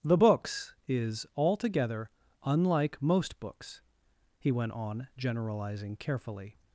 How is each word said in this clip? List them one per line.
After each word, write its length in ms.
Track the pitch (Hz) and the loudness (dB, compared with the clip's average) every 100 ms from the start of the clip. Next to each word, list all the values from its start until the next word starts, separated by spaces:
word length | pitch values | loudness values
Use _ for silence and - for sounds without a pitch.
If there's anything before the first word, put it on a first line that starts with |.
"The 140 | 147 170 | 4 6
books 580 | 226 180 - - - _ - | 8 6 0 -10 -12 _ -2
is 380 | 127 113 110 - - | 0 0 -4 -8 0
altogether 720 | 156 208 233 175 120 110 110 _ _ _ | 2 2 0 0 0 -4 -8 _ _ _
unlike 580 | 135 147 180 160 151 - | 0 2 4 2 0 -2
most 380 | 143 185 - - | 2 2 0 -8
books," 420 | 110 - - - _ _ _ _ _ _ | -12 -12 -18 -18 _ _ _ _ _ _
he 140 | 143 | -2
went 220 | 120 113 | 0 -2
on, 340 | 110 107 107 131 - | -6 -6 -8 -10 -6
generalizing 800 | 127 117 110 107 104 104 101 104 | -4 -2 -4 -4 -6 -6 -8 -8
carefully. 640 | - 131 - 101 98 - _ | -4 -6 -6 -10 -12 -18 _